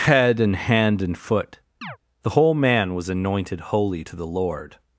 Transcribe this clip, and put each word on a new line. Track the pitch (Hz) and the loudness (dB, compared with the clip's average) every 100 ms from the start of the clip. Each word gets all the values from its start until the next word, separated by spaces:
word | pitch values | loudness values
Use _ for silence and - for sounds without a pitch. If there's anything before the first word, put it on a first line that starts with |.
Head | - 139 123 117 | 4 4 4 4
and | 110 | 2
hand | 90 - 113 110 104 | 0 0 2 2 0
and | 92 | -2
foot, | 87 - 104 - - _ _ - - _ _ | -6 -2 -2 -2 -14 _ _ -16 -16 _ _
the | 113 | 0
whole | 147 160 | 2 2
man | 156 131 120 95 | 4 2 2 0
was | 90 87 | -4 -4
anointed | 92 95 98 92 87 - | -2 -2 -2 -4 -8 -2
holy | 107 104 87 | 0 0 -4
to | 80 87 | -8 -10
the | 82 | -6
Lord." | 90 90 76 73 - _ | -4 -4 -4 -12 -20 _